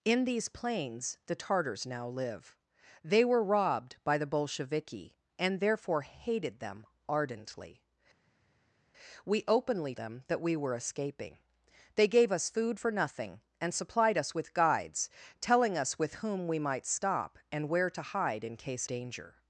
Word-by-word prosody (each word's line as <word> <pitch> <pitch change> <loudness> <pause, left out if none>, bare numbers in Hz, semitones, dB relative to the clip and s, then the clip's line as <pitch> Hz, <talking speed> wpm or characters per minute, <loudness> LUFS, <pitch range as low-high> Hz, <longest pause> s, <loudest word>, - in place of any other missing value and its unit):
In 235 +4 +4
these 240 -3 -1
plains 140 - -4
the 170 - -2
Tartars 180 -4 -1
now 120 -1 -7
live. 125 0 -7 0.5
They 210 +8 +7
were 245 -1 +5
robbed 190 - +2
by 150 0 +3
the 150 - -2
Bolsheviki 150 +1 -3 0.2
and 185 +2 +1
therefore 200 -6 +2
hated 225 +10 -4
them 110 -1 -10 0.2
ardently. 145 -8 -4 1.4
We 205 +2 0
openly 215 - +2
them 115 +3 -10
that - - -1
we 170 0 +1
were 140 -4 -2
escaping. 140 +4 -6 0.6
They 210 -1 +7
gave 235 0 +7
us 180 -4 +1
food 225 0 -1
for 230 +3 0
nothing 140 - -3 0.2
and 170 +1 -1
supplied 220 +4 +3
us 150 - -1
with 160 -2 -5
guides, 165 -2 +3 0.3
telling 240 -7 +5
us 135 +4 -1
with 155 -1 -1
whom 195 -6 -4
we 160 -1 0
might 140 -4 -2
stop 195 -2 0
and 150 0 -3
where 180 +2 +3
to - - -7
hide 185 - -2
in 115 0 -7
case 125 +1 -5
danger. 125 -2 -8
165 Hz, 155 wpm, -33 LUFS, 130-210 Hz, 1.4 s, They